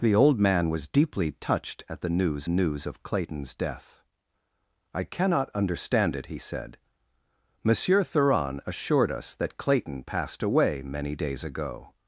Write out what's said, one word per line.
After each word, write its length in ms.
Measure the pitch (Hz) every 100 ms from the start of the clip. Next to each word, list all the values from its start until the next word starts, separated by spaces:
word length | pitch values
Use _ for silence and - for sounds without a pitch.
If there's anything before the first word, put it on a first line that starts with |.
The 140 | 117
old 240 | 101 143 120
man 320 | 101 92 85
was 160 | 80 76
deeply 460 | 139 160 101 80
touched 500 | - - 104 - - -
at 140 | 80
the 80 | 85
news 400 | 87 90 73 76
news 400 | 90 87 73 73
of 160 | 67
Clayton's 500 | - 101 85 76 67
death. 480 | - 80 65 - - _ _ _ _ _ _ _ _ _
"I 80 | 87
cannot 480 | 90 - 190 160 135
understand 640 | 104 95 82 - 117 98
it," 120 | 67 67
he 120 | 76
said. 380 | - 69 57 - _ _ _ _ _ _ _ _
"Monsieur 440 | 110 113 - 196
Thuran 560 | 170 156 139 107 69 69
assured 460 | - 87 - 147 104
us 240 | 60 -
that 220 | - 87 -
Clayton 480 | - 139 - 67
passed 360 | - 92 73 -
away 400 | 104 135 123 71
many 320 | 67 71 71 73
days 260 | 76 64
ago." 500 | 80 76 73 57 - _